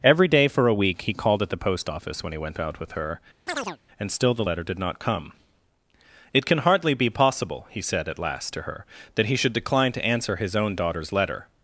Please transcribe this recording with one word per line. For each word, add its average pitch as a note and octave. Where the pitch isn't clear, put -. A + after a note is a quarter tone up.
Every D#3+
day C#3+
for C3
a A#2
week G2
he A2
called G#2
at -
the -
post F#2
office -
when F2
he D#2+
went D#2
out D#2
with -
her, D#2
and G2+
still B2
the A#2
letter E2+
did E2+
not F2+
come. E2+
"It C3+
can E3
hardly E3
be A#2+
possible," G#2+
he G#2
said E2+
at D#2+
last D2
to -
her, -
"that A2
he C3
should B2
decline C3
to -
answer A2+
his G2
own G#2
daughter's E2+
letter." G2